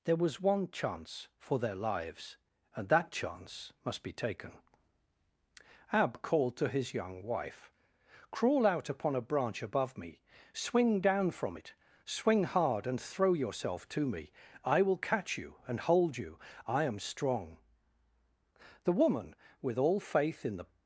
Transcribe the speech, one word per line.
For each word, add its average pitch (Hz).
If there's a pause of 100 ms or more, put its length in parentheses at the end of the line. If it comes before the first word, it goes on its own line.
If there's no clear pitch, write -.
There 165
was 165
one 196
chance - (100)
for -
their 107
lives 92 (380)
and 101
that 165
chance - (120)
must 120
be 90
taken. - (1300)
Ab 175
called 135
to 135
his 135
young 92
wife: 95 (600)
"Crawl 262
out 175
upon 143
a 120
branch 127
above 127
me, 85 (300)
swing 233
down 196
from 92
it, - (320)
swing 220
hard 139
and 127
throw 190
yourself 110
to 151
me. 85 (340)
I 147
will 190
catch -
you - (100)
and 120
hold 170
you. 82 (280)
I 131
am 113
strong." 101 (1300)
The 180
woman, 220 (280)
with 120
all 170
faith 156
in 107
the 90 (200)